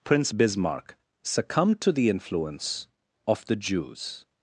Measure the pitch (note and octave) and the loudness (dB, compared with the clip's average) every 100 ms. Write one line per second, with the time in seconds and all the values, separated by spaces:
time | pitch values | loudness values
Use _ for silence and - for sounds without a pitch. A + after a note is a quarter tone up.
0 | - D3 C#3 A2 A2+ G2 F2 C2+ - - | 4 2 2 2 2 4 -2 -4 -10 -20
1 | _ _ - - - - F#3+ G#3+ G3+ C#3+ | _ _ -4 -4 0 2 2 2 0 2
2 | A#2 F#2+ - F2 D#2 D2 - - - _ | 2 0 -2 -4 -4 -8 -10 -10 -12 _
3 | _ _ - G#2+ - A2 G2+ F#2 D2 - | _ _ -2 -2 -2 -4 -2 -4 -4 -12
4 | - - _ _ | -16 -16 _ _